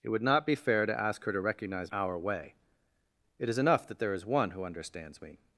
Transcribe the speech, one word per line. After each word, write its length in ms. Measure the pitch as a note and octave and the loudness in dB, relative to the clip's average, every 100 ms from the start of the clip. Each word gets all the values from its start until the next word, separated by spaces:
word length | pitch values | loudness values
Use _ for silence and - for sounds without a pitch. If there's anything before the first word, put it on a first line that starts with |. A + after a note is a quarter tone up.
It 60 | A2+ | 0
would 140 | A2 | 0
not 220 | B2 D3 | 4 4
be 100 | D3+ | 4
fair 300 | C#3+ - G#2+ | 0 4 4
to 160 | G#2+ A2+ | 4 2
ask 220 | G#2+ G#2 | 0 -2
her 60 | - | -2
to 100 | G2 | 0
recognize 520 | G2+ G#2 G2+ F#2 F2 | 0 -2 -4 -6 -4
our 260 | G#2 F#2+ F2 | -2 -2 -2
way. 380 | F#2 F#2+ - _ _ _ _ _ _ _ _ _ | -2 -2 -6 _ _ _ _ _ _ _ _ _
It 100 | A#2+ | -2
is 100 | A2+ | 2
enough 280 | D3 D#3+ - | 4 4 2
that 100 | - | -4
there 160 | G#2+ | -2
is 100 | F#2+ | -2
one 280 | G2 C#3 G#2+ | 0 0 0
who 120 | F#2 | -2
understands 560 | F2+ E2 D#2+ F2 D#2 D2 | -8 -8 -10 -12 -14 -14
me. 180 | D#2 - _ | -18 -18 _